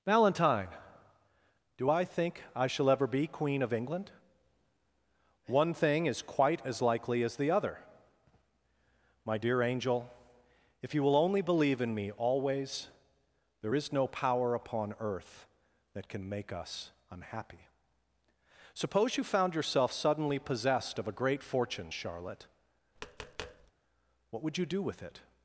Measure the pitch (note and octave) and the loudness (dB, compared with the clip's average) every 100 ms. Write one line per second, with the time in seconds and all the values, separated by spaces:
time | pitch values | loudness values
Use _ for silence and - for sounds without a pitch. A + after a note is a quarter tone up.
0 | - A3 G#3 E3 E3 A2+ F#2 - - - | 4 6 6 6 4 4 -2 -10 -20 -20
1 | - _ _ _ _ _ _ - B2+ E3 | -20 _ _ _ _ _ _ -2 0 2
2 | F3+ - E3+ - - A#2 C3 - C3+ C3 | 0 -2 -2 -4 -12 -2 -2 2 4 6
3 | C3+ C3+ D#3 - D3 C#3 B2 A2+ B2+ F3 | 4 0 -2 -2 -2 0 0 -2 -2 -8
4 | G3+ - _ _ _ _ _ _ _ _ | -10 -18 _ _ _ _ _ _ _ _
5 | _ _ _ _ - C3 E3 D#3+ D#3 D3 | _ _ _ _ 0 2 2 2 2 2
6 | E3 A2+ - - C#3 E3 C3+ A2+ A#2+ A#2 | 0 -2 -6 2 2 2 -4 0 2 0
7 | - A#2+ A#2 - C#3+ G3 B2+ D#2+ - - | 0 -2 -2 -2 0 0 -2 -8 -18 -20
8 | _ _ _ _ _ _ _ _ _ _ | _ _ _ _ _ _ _ _ _ _
9 | _ _ A2 A2 A#2 B2+ A#2+ B2+ B2+ B2 | _ _ -4 -2 2 2 2 0 0 -2
10 | A#2+ - - - _ _ _ _ - D3+ | -2 -20 -20 -20 _ _ _ _ -4 2
11 | C#3 C#3+ F3 G3+ F3 E3+ C#3+ B2 A#2+ G#2+ | 4 6 4 2 2 4 4 2 0 -2
12 | G2+ G#2 A#2 C3+ C3+ C3+ C3+ - - - | -4 -2 0 2 0 -2 -4 -10 -12 -20
13 | _ _ _ _ _ _ G#2+ C#3 D3 C#3+ | _ _ _ _ _ _ -2 -2 0 0
14 | C3 - C3 B2+ B2 A#2+ - A2+ G#2 G#2 | 0 0 0 2 0 -2 -2 -4 -4 -4
15 | A2 F2+ - - - _ _ _ _ G2+ | -4 -6 -10 -20 -20 _ _ _ _ -12
16 | - F#2+ F#2+ G#2 G2+ F2+ - - - _ | -10 -10 -6 -8 -8 -10 -10 -12 -14 _
17 | _ F2+ F2+ A2 - E2+ - _ _ _ | _ -16 -10 -12 -12 -20 -20 _ _ _
18 | _ _ _ _ _ - - - D#3 G3 | _ _ _ _ _ -20 -20 -8 0 2
19 | A#3+ - - G3+ F#3 D#3+ C#3+ C#3+ B2 - | 2 0 0 2 2 0 2 2 2 2
20 | D3+ D3+ D3+ C#3 - B2 B2 B2+ - - | 0 2 0 -2 -2 0 2 0 -2 -6
21 | G#2+ G2+ C3 C#3 - C3 A#2+ - E2 - | -6 -2 -2 -2 -2 -2 -2 -4 -8 -8
22 | G#2 E2+ F2+ G2+ - _ _ _ _ _ | -8 -8 -10 -12 -18 _ _ _ _ _
23 | - - - - - - - _ _ _ | -16 -14 -14 -12 -14 -16 -20 _ _ _
24 | _ _ _ A2 D#3 D3 D#3+ F#3 D#3 F#2 | _ _ _ -6 -4 -4 -2 -2 -4 -8
25 | F2 - - _ | -16 -16 -20 _